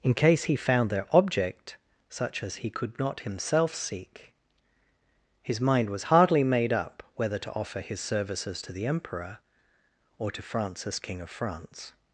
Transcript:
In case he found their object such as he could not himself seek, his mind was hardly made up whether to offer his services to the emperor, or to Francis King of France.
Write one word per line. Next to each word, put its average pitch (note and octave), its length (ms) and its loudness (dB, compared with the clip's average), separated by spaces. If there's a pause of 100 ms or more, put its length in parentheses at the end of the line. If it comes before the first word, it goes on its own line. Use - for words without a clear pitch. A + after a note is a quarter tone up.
In B2+ 100 4
case D#3 320 4
he D#3 100 2
found B2 340 2
their G2 220 -2
object D#3 640 2 (320)
such - 340 -6
as G2 140 -6
he A2+ 120 -6
could A2 280 -6
not C3+ 240 -4
himself D#3 540 0
seek, - 580 -10 (1080)
his A2+ 180 -4
mind B2 300 2
was G2+ 140 -6
hardly E3 400 8
made A#2+ 280 2
up F#2+ 300 -4 (140)
whether G#2 220 -2
to - 140 -8
offer G#2 280 -6
his F#2+ 200 -8
services G2+ 640 -4
to - 100 -12
the F#2+ 140 -6
emperor, G2+ 540 -6 (760)
or G#2+ 140 -4
to - 100 -12
Francis G2+ 560 -6
King F#2 220 -8
of E2+ 100 -10
France. - 600 -10 (220)